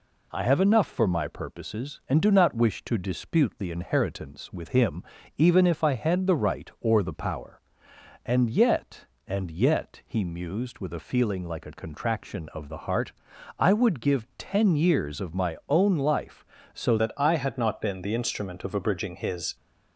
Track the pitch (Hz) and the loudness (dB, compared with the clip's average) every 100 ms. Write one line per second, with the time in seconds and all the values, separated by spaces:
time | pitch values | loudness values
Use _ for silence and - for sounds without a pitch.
0 | _ _ _ 87 101 143 196 220 - - | _ _ _ -4 0 2 4 4 2 0
1 | 101 87 73 - 76 - - 107 143 - | 0 2 -2 -6 -10 -10 -10 -8 -8 -12
2 | - 147 202 196 170 113 117 - - 110 | 0 2 4 4 4 4 2 0 -2 -2
3 | 92 92 - 165 127 _ 90 85 85 143 | -2 -6 -2 2 2 _ -4 -4 -2 0
4 | 95 - 71 - - 92 85 127 107 73 | 0 -4 -12 -12 -12 -10 0 2 2 -2
5 | - - - - 170 175 180 170 151 123 | -12 -20 -18 2 4 6 4 2 0 0
6 | 160 180 185 156 104 71 - _ 113 110 | 0 0 2 2 2 0 -8 _ 2 2
7 | 85 80 98 73 - - _ _ - - | 2 -2 -4 -4 -10 -20 _ _ -20 -20
8 | - - - 127 120 131 240 - - - | -20 -14 -2 2 2 4 2 2 -4 -20
9 | - _ - 98 87 80 127 151 - - | -20 _ -6 -4 -4 0 2 2 -4 -20
10 | _ 113 90 85 87 101 123 - 92 80 | _ -4 -2 -4 -6 -6 -8 -8 -8 -8
11 | - 123 113 95 87 82 - - 85 73 | -4 0 0 -2 -4 -6 -8 -10 -10 -4
12 | 117 110 - 95 78 78 76 76 - 95 | -4 -4 -4 -8 -8 -10 -10 -10 -2 -2
13 | 123 _ _ - - - 147 214 240 139 | -2 _ _ -20 -20 0 2 4 2 2
14 | 135 135 110 - - 202 214 151 175 135 | 0 0 -4 -18 -4 2 2 4 4 2
15 | 73 76 92 87 87 80 - 156 202 170 | 0 -6 -4 -2 -2 -4 0 2 4 2
16 | 139 147 64 - _ - - - - 113 | 2 0 -4 -18 _ -20 -20 -6 0 2
17 | 110 - 147 165 135 127 113 - 107 95 | 0 0 0 2 -2 0 -2 0 -4 -4
18 | 98 113 117 - 98 90 98 98 107 92 | -2 -2 -2 -4 -6 -6 -4 -2 -2 -2
19 | 92 87 104 90 85 - _ _ _ | -4 -4 -6 -4 -8 -12 _ _ _